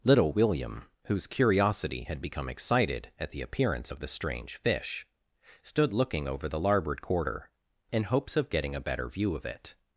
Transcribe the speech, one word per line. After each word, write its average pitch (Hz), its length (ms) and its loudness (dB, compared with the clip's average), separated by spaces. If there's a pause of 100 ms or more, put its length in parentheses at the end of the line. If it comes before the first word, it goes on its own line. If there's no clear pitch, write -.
Little 110 280 6
William, 98 540 0 (200)
whose 98 220 2
curiosity 101 760 2
had 76 160 -6
become 71 280 -6
excited 69 680 0
at - 100 -4
the 69 120 -8
appearance 67 500 -2
of - 100 -6
the 73 80 -8
strange 60 480 -6
fish, - 520 -4 (540)
stood 151 320 0
looking 80 360 -2
over 67 180 -4
the 78 140 -2
larboard 87 400 2
quarter, 82 500 -4 (400)
in 110 120 0
hopes 127 320 -2
of 151 140 0
getting 69 260 -2
a 67 40 -4
better 64 300 -4
view 95 260 0
of - 80 -8
it. - 300 -8 (220)